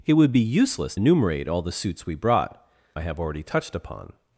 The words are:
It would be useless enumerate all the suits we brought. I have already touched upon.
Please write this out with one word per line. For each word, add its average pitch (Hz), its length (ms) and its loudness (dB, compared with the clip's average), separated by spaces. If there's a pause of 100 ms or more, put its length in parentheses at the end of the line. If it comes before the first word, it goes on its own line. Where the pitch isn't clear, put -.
It 156 80 4
would 156 180 6
be 123 80 4
useless 117 560 0
enumerate 95 540 2
all 85 140 -2
the 85 100 -6
suits - 340 -8
we 85 80 -6
brought. 101 520 -2 (300)
I 82 60 -8
have 80 180 -6
already 78 240 -6
touched - 320 -6
upon. 50 380 -12 (240)